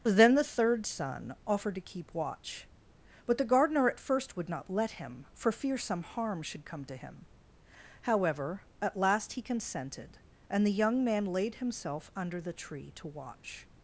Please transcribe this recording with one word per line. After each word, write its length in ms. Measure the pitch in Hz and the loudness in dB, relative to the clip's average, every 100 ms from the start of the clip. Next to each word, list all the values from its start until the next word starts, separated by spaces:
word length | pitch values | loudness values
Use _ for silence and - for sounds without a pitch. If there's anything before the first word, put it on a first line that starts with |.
Then 300 | 233 196 233 | 4 8 10
the 100 | 277 | 8
third 440 | 294 - 226 240 208 | 4 2 2 2 -2
son 480 | - 139 131 - - | -4 -4 -4 -10 -10
offered 300 | - 202 208 | -2 -2 0
to 60 | 190 | -6
keep 340 | - 180 160 | -10 -12 -8
watch; 520 | 170 143 - - - - - - - - - - | -6 -6 -6 -12 -14 -16 -20 -20 -20 -20 -12 -2
but 100 | 240 | 0
the 80 | |
gardener 420 | 233 254 294 302 247 | 4 6 6 4 2
at 120 | - | 0
first 360 | - 262 - | -2 -2 0
would 140 | - 160 | -8 -4
not 180 | 160 - | -6 -2
let 300 | 190 220 - | -2 -2 -4
him, 300 | 135 123 139 | -12 -12 -16
for 200 | - 233 | -2 -2
fear 260 | 214 269 262 | 0 -2 -2
some 240 | - 175 | -2 -4
harm 400 | 170 - 226 175 | -4 -4 -4 -4
should 240 | 156 160 | -6 -10
come 200 | - 151 | -10 -10
to 100 | 135 | -10
him: 320 | 131 131 - - - - - - - - - | -10 -12 -14 -20 -20 -20 -20 -20 -20 -20 -8
however, 640 | - 214 180 147 143 196 - - | 0 2 2 0 -4 -6 -12 -4
at 160 | 208 190 | -4 2
last 360 | 190 208 - | 2 2 -2
he 100 | - | -10
consented, 800 | - 233 - 139 131 - - - - - - | -4 -4 -4 -8 -8 -12 -16 -18 -20 -20 -2
and 160 | 202 208 | 2 4
the 60 | |
young 320 | 196 214 254 | 4 2 4
man 220 | 247 208 202 | 2 2 0
laid 300 | 180 220 - | 0 -2 -2
himself 540 | 247 - 160 147 - - | -6 -4 -6 -6 -8 -8
under 240 | 175 175 | -6 -6
the 140 | 170 | -8
tree 380 | 165 - 147 139 | -10 -10 -12 -12
to 160 | - 156 | -12 -12
watch. 600 | 147 127 110 - - - - | -12 -14 -14 -16 -16 -18 -20